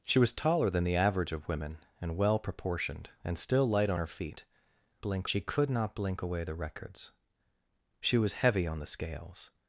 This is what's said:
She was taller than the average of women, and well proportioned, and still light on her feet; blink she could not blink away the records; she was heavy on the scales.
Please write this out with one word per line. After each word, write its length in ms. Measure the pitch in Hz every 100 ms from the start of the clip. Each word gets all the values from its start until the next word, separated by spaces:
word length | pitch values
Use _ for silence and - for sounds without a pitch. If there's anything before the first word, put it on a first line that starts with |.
She 160 | - 131
was 140 | 120
taller 360 | - 156 170 110
than 140 | 90
the 120 | 87
average 360 | 87 98 95 85
of 160 | 78 -
women, 300 | 78 76 78 - _
and 160 | 85 82
well 220 | 101 110
proportioned, 680 | - - 92 87 - 80 - _
and 140 | - 85
still 300 | - 131 131
light 220 | 104 104
on 100 | 87
her 100 | 82
feet; 380 | - 78 - - _ _ _ _ _
blink 260 | 104 95 92
she 120 | 101
could 280 | - - 143
not 260 | 123 110
blink 260 | - 98 92
away 220 | 90 87
the 120 | 82
records; 560 | 80 76 - - - - _ _ _ _ _ _ _ _ _
she 160 | - 120
was 160 | 107
heavy 320 | - 123 101 85
on 120 | 80
the 60 | 73
scales. 640 | - 85 78 85 87 - _